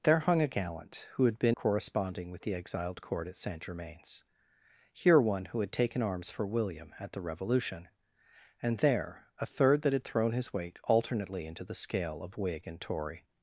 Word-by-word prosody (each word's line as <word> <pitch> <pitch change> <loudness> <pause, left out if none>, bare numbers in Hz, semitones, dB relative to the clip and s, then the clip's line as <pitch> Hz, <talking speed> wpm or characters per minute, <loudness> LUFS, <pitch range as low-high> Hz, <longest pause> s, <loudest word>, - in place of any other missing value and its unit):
There 155 +1 +7
hung 170 0 +4
a 155 - +4
gallant 85 - -6
who 130 - +4
had 115 -3 +3
been 115 0 +4
corresponding 100 -5 0
with 90 - -12
the 105 - -2
exiled 90 0 -4
Court 80 - -4
at 90 - -10
Saint 80 -2 -1
Germain's; 85 -1 -7 0.7
here, 170 -3 +8
one 100 -8 +2
who 115 +6 -3
had 100 -2 -2
taken 120 0 +1
arms 95 -4 -2
for 105 - -3
William 95 -8 -3
at - - -9
the 100 - -6
Revolution; 90 +2 -1 0.7
and 115 -3 -1
there, - - +2
a - - -3
third 140 +2 +5
that 145 -2 +2
had 135 - 0
thrown 115 0 +1
his 125 +1 -1
weight 85 -3 -5
alternately 110 -6 +1
into 80 +1 -9
the - - -8
scale 80 -5 0
of 90 +1 -11
Whig 90 -6 -3
and 85 +2 -10
Tory. 75 0 -5
100 Hz, 190 wpm, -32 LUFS, 85-115 Hz, 0.7 s, here